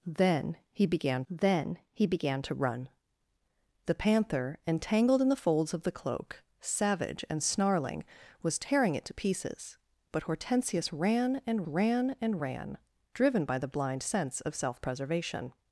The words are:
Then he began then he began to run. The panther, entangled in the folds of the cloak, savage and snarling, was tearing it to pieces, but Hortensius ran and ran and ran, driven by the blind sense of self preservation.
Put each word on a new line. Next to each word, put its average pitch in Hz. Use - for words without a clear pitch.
Then 165
he 202
began 143
then 175
he -
began 143
to -
run. 131
The 170
panther, 180
entangled 220
in 262
the 269
folds 160
of 170
the 180
cloak, -
savage -
and 156
snarling, 185
was 165
tearing 254
it -
to -
pieces, -
but 156
Hortensius 180
ran 240
and 220
ran 233
and 214
ran, -
driven 247
by 131
the 131
blind 135
sense 151
of 151
self 127
preservation. 135